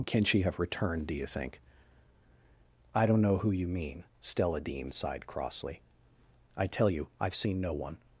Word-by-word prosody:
Can 110 -3 +3
she 105 0 +5
have 90 -2 -1
returned, 85 -3 -2
do 80 - -3
you 70 -2 -4
think?" - - -7 1.3
"I 110 - +5
don't 110 -1 +6
know 100 -2 +5
who 105 +2 +1
you 90 -2 -1
mean," 85 -6 -5 0.2
Stella 85 -4 0
Dean 70 -3 -7
sighed - - -1
crossly. - - -2 0.8
"I 95 - +1
tell 105 +3 +3
you, 80 -5 -3
I've 95 -1 -1
seen 95 -4 +4
no 90 -2 -2
one." 75 +2 -6
90 Hz, 175 wpm, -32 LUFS, 75-100 Hz, 1.3 s, don't